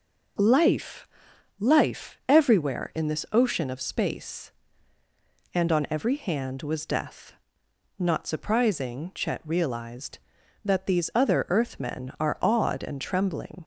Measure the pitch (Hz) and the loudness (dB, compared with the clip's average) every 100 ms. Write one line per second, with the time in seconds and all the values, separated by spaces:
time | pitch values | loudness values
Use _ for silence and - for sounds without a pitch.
0 | _ _ _ - 208 269 330 131 - - | _ _ _ 0 4 6 4 2 -4 -18
1 | - _ - - _ _ 220 311 147 - | -20 _ -20 -20 _ _ 4 4 4 -2
2 | - - - 302 269 202 143 123 - - | -14 -10 4 6 6 4 4 -4 -6 -4
3 | 156 151 - 220 254 - 135 131 - - | -2 -4 0 2 2 0 -4 -4 -4 -2
4 | 185 - - - - _ _ _ _ _ | -2 -4 -12 -16 -18 _ _ _ _ _
5 | _ _ _ _ _ 180 170 156 147 151 | _ _ _ _ _ 0 2 2 0 -2
6 | 226 285 - 147 131 131 147 156 - 123 | 0 -2 -2 -4 -4 -6 -4 -6 -2 -4
7 | 135 - - _ _ _ _ _ _ _ | -4 -16 -20 _ _ _ _ _ _ _
8 | 175 160 - 151 - 226 240 180 127 120 | 0 0 -2 -8 -2 2 2 0 -6 -6
9 | 175 - - 135 151 170 151 117 117 123 | -10 -6 -6 -6 -2 -2 0 -4 -8 -12
10 | - - _ _ _ _ 202 190 - 180 | -14 -16 _ _ _ _ -2 -2 2 0
11 | 170 226 262 151 - 196 240 - 131 - | 2 0 4 2 2 0 0 -4 -8 -6
12 | 127 - 156 - 196 233 139 - - 143 | -12 -4 -4 0 0 2 0 -2 -6 -8
13 | - 190 196 143 - - | -4 0 0 -2 -8 -12